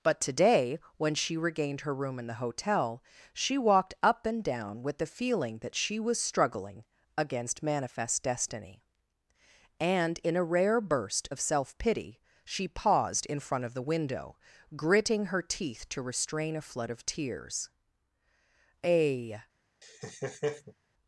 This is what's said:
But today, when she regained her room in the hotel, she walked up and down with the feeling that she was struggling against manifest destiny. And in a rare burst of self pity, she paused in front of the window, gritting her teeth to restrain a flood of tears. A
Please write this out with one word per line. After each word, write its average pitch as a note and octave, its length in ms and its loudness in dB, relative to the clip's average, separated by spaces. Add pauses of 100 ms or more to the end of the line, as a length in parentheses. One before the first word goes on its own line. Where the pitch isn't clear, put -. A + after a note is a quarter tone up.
But - 180 2
today, D3 580 4 (180)
when D#3 160 2
she D#3+ 240 -2
regained D#3 440 -2
her D3 120 -2
room C3+ 240 -4
in A#2+ 100 -8
the A#2 140 -8
hotel, B2+ 600 -2 (300)
she - 240 -2
walked G3+ 440 6
up - 240 4
and A3+ 180 -2
down A#2 380 -4
with C#3+ 160 -4
the E3 80 -2
feeling D3 540 -2
that - 160 -10
she - 240 -2
was A3+ 200 0
struggling A2 640 0 (320)
against C3 460 -2
manifest C3+ 600 -2
destiny. A2 580 -4 (960)
And E3 400 2
in E3 160 0
a F3+ 80 2
rare F#3 380 4
burst C#3+ 480 0
of C#3 120 -8
self C#3+ 380 0
pity, A2+ 420 -2 (240)
she F#3+ 240 -4
paused B2+ 580 2
in D3 140 -2
front B2+ 240 -2
of A#2+ 100 -8
the B2+ 80 -4
window, C3+ 560 -4 (360)
gritting G#3 520 2
her F3+ 160 -2
teeth - 480 -6
to C3+ 120 -6
restrain D#3 540 -4
a D3+ 40 -4
flood A#2 300 -6
of A2+ 140 -10
tears. A2 640 -6 (1160)
A C3+ 580 2 (1600)